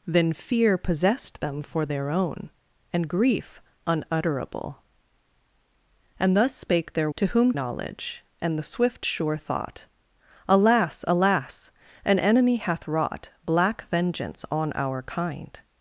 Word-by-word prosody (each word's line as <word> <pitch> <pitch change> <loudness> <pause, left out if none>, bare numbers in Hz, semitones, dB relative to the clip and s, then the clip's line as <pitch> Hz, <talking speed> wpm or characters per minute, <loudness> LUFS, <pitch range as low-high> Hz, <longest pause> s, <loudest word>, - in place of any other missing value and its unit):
Then 165 -2 +3
fear 225 - +2
possessed 185 - 0
them 145 0 -4
for 155 +1 -3
their 140 -1 -3
own, 185 +4 -2 0.4
and 170 -2 -1
grief 220 +7 0 0.2
Unutterable. 160 -2 -3 1.4
And 190 +1 +3
thus 255 +5 +4
spake 170 -3 0
their 155 -2 0
To 200 - +2
whom 240 +4 +4
knowledge 125 - -6 0.2
and 165 -2 -1
the 155 - -4
swift, 240 +8 0
sure 155 -2 0
thought - - -6 0.6
"Alas! 195 -2 +5
alas! 185 +3 +1 0.3
an 200 -2 +4
enemy 245 +5 +5
hath 170 -8 -4
wrought 155 0 -2
Black 175 +6 +1
vengeance 175 0 -2
on 155 0 -1
our 130 -1 -3
kind. 170 +3 -6
175 Hz, 125 wpm, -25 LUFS, 155-200 Hz, 1.4 s, Alas